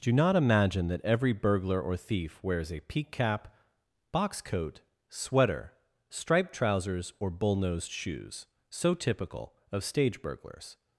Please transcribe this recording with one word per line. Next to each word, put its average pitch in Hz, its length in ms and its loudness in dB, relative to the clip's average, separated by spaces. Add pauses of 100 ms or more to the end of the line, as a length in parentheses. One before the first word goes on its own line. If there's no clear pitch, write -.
Do 120 100 2
not 160 240 4
imagine 104 520 4
that 87 180 -4
every 117 300 2
burglar 95 480 2
or 90 160 -2
thief 87 440 -4
wears 85 300 -2
a 76 80 -6
peak - 320 -6
cap, - 420 -2 (580)
box 190 280 -2
coat, 82 400 -4 (300)
sweater, 104 640 0 (340)
striped - 460 0
trousers 95 680 0
or 98 100 -2
bull 98 260 2
nosed 90 360 -2
shoes, 60 540 -8 (240)
so 175 240 0
typical 98 640 -4 (180)
of 98 100 -2
stage - 380 0
burglars. - 560 -10 (220)